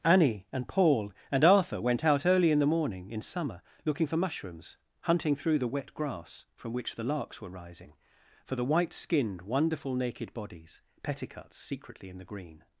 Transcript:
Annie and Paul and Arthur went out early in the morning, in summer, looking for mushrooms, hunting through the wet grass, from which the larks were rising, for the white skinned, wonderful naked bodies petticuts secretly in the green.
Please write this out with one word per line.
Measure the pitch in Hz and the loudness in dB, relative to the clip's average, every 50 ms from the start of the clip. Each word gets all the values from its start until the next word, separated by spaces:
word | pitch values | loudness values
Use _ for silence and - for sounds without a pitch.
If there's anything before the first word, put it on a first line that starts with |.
| - | 6
Annie | 165 175 190 165 127 107 98 - _ | 6 6 6 6 4 4 -2 -8 _
and | - 131 123 | -6 -6 -6
Paul | - - 196 185 160 143 113 104 104 - - - - | -2 2 4 4 6 4 4 0 -6 -10 -16 -8 -4
and | - 127 147 | 2 6 8
Arthur | 170 196 202 175 - - 92 | 8 8 6 4 0 -4 0
went | 98 123 123 123 - | 2 2 2 2 4
out | 160 143 139 143 | 2 2 4 4
early | 175 185 185 180 165 | 4 4 4 4 4
in | 151 | 4
the | 147 143 | 4 4
morning, | 143 160 165 156 127 95 92 92 101 | 4 2 2 0 -2 -4 -6 -8 -6
in | 113 110 | -8 -6
summer, | 107 - - 180 165 131 90 85 _ _ _ _ _ | -6 -6 -6 -4 -4 -4 -6 -8 _ _ _ _ _
looking | 156 143 147 170 | -4 0 0 0
for | 143 165 | 0 0
mushrooms, | 160 185 180 - - - 92 85 82 80 - - _ _ _ _ _ | 0 0 -2 -4 -8 -8 -10 -10 -12 -14 -18 -20 _ _ _ _ _
hunting | - - 170 170 - 156 143 | 0 2 2 2 4 0 0
through | 139 - 165 156 139 | 2 2 0 2 2
the | 123 | 0
wet | 117 123 139 - - _ | 0 -2 -4 -6 -6 _
grass, | - 156 143 107 85 82 - - - - _ _ | -6 -4 -4 -4 -6 -10 -12 -18 -20 -20 _ _
from | _ - 117 117 | _ -8 -4 -4
which | 123 120 - - | -4 -4 -4 -6
the | - 113 | -4 -2
larks | 123 151 156 143 - - - | -2 -2 -2 -4 -6 -8 -12
were | 113 90 | -10 -10
rising, | 90 90 87 87 87 - 82 73 76 _ _ _ _ _ _ _ _ _ _ | -10 -10 -12 -12 -12 -14 -16 -16 -20 _ _ _ _ _ _ _ _ _ _
for | - 131 | -6 -4
the | 120 123 | -2 0
white | 131 147 170 180 - - | 2 2 2 0 0 -6
skinned, | - - _ 170 147 120 104 95 87 90 | -12 -2 _ 2 2 2 0 -4 -6 -6
wonderful | 98 120 139 156 165 160 143 - 139 127 | -2 0 2 2 2 0 -2 -4 -4 -2
naked | 127 127 123 117 - 113 95 _ | 0 -2 -2 -4 -6 -10 -8 _
bodies | 117 104 98 - 82 82 82 - - _ _ _ _ - | -8 -8 -8 -10 -14 -14 -18 -20 -20 _ _ _ _ -6
petticuts | - 139 - 131 - - 90 85 - - | -6 -4 -4 -6 -10 -10 -14 -16 -14 -16
secretly | - - - 139 131 - - - - - 95 | -14 -8 -8 -8 -8 -8 -16 -14 -12 -12 -12
in | 92 | -10
the | 92 92 | -12 -10
green. | - 107 98 92 82 80 80 _ _ _ _ | -10 -10 -10 -10 -12 -16 -20 _ _ _ _